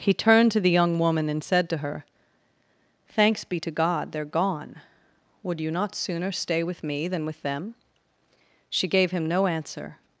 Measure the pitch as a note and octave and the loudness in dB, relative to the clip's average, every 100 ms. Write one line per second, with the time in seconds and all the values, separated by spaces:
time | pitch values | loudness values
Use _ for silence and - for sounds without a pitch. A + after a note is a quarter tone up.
0 | - F#3 A3+ A3+ A#3 G#3+ F3+ F3 F3 E3+ | 2 2 6 6 6 4 4 4 4 4
1 | E3 D#3+ D3+ D3+ - F3+ F3 D#3+ C#3+ D#3 | 2 2 0 -2 0 0 0 -4 -4 -8
2 | - _ _ _ _ _ _ _ _ _ | -14 _ _ _ _ _ _ _ _ _
3 | _ - G#3+ A3 - E3+ - D#3 E3 E3 | _ 2 2 2 -4 -4 -4 -2 0 0
4 | D3 D#3 D3+ D#3+ F#3+ D#3 C3 D3 - _ | -4 -6 -2 0 0 -2 -8 -16 -20 _
5 | _ _ _ _ F3+ E3 D#3 E3+ G3 - | _ _ _ _ -6 -4 -2 -2 -4 -4
6 | - E3+ F#3 F#3 - E3 E3+ F3 D3+ C#3+ | -6 -4 -4 -4 -2 -2 -2 -4 -6 -4
7 | E3+ F3 D#3 D3+ C#3+ C#3 G3 - _ _ | -4 -4 -4 -4 -6 -4 -6 -12 _ _
8 | _ _ _ _ _ _ _ - F3 F#3+ | _ _ _ _ _ _ _ -6 0 2
9 | F3+ F3+ D#3+ F3 G3 E3 - - C#3 - | 2 0 0 0 0 -2 -6 -12 -12 -14
10 | _ _ | _ _